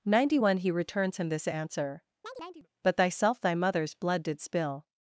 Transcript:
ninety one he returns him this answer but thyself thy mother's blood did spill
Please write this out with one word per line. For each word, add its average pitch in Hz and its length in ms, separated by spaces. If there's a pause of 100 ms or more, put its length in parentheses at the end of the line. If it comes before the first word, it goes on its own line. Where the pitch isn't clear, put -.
ninety 262 380
one 196 200
he 180 120
returns 185 460
him 170 100
this 156 200
answer 156 560 (800)
but 185 120
thyself 202 440
thy 175 160
mother's 175 400
blood 180 260
did 156 180
spill 151 460 (160)